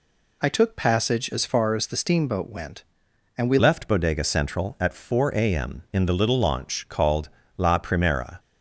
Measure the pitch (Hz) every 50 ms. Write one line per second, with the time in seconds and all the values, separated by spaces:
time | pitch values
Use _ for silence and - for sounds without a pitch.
0 | _ _ _ _ _ _ _ _ - 143 - - 226 226 - - - 123 113 113
1 | - - 120 117 - - - 110 - - - 120 110 110 110 110 - - 120 -
2 | - - 175 170 156 127 113 95 - - 101 90 80 73 92 - _ _ _ _
3 | _ _ _ _ _ _ _ - 120 123 135 135 139 143 165 - - - 107 90
4 | 82 82 78 76 73 - - 82 73 - - 90 90 101 - _ 90 87 - -
5 | - - 120 120 139 143 - 107 113 110 90 73 62 - - - - _ - 95
6 | 92 87 90 90 104 110 127 131 107 78 67 64 65 - - - - _ - -
7 | 82 76 76 78 73 - _ _ _ _ _ - 90 85 85 87 - - 95 85
8 | 90 85 73 64 62 62 - - _ _ _ _